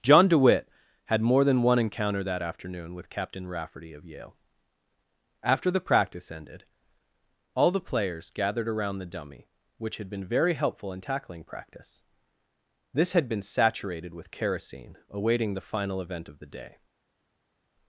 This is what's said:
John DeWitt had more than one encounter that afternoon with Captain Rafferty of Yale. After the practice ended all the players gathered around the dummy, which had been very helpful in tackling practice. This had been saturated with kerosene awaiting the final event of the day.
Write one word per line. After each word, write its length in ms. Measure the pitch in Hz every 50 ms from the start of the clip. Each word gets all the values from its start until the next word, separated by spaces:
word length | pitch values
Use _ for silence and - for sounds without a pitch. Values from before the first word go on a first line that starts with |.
| -
John 240 | 131 143 165 190
DeWitt 400 | 185 170 147 131 120 104 80 - _ _ _ _ _ _ _ _
had 160 | - 113 110
more 220 | 110 117 127 135 139
than 180 | 139 131 127
one 160 | 120 120 123
encounter 460 | 123 113 107 - - 107 104 101 98 95
that 180 | 95 92 90
afternoon 540 | 87 85 82 - - 92 92 87 85 82 87
with 160 | 87 87 _
Captain 360 | - 101 95 - - 95 92
Rafferty 460 | 90 87 85 80 - _ 80 82 80 78
of 100 | 73 85
Yale. 320 | 85 76 69 57 - _ _ _ _ _ _ _ _ _ _ _ _ _ _ _ _ _ _ _ _ _ _ -
After 260 | 117 131 131 - 180
the 100 | 175 185
practice 520 | - - 131 110 98 - - 87 - -
ended 340 | 82 80 78 - 76 - - _ _ _ _ _ _ _ _ _ _ _ _ _ _ _ _ _ _
all 160 | 127 143 175
the 120 | 180 196
players 500 | - - - 117 104 92 85 80 82 - _
gathered 360 | - 98 101 107 120 110 113
around 300 | 110 107 104 101 98 98
the 60 | 95
dummy, 400 | 87 90 87 73 73 67 - - _ _ _ _ _ _
which 200 | _ 113 110 -
had 120 | - 104 92
been 140 | 101 98 95
very 300 | 90 117 131 165 180 165
helpful 400 | 127 151 127 - - - 98 92
in 80 | 95
tackling 420 | - - 131 135 - - 87 82 -
practice. 580 | - - 52 - _ - - - - - - _ _ _ _ _ _ _ _ _ _ _ _ _ _ _ _ _ _ -
This 180 | 131 175 -
had 160 | - 180 143
been 140 | 117 113 104
saturated 720 | 95 - - - 113 113 - - - 98 87 82 82 87 82
with 180 | 85 - -
kerosene 640 | - - 117 101 95 85 - - - 67 60 - - - _ _
awaiting 440 | - 101 101 113 117 117 113 104 98
the 80 | 95
final 380 | - - - 104 101 98 95 95
event 300 | 90 85 90 85 85
of 100 | - 73
the 80 | - 76
day. 340 | 69 71 67 - - - _ _ _ _ _ _ _ _ _ _ _ _ _ _ _ _ _ _ _ _ _ _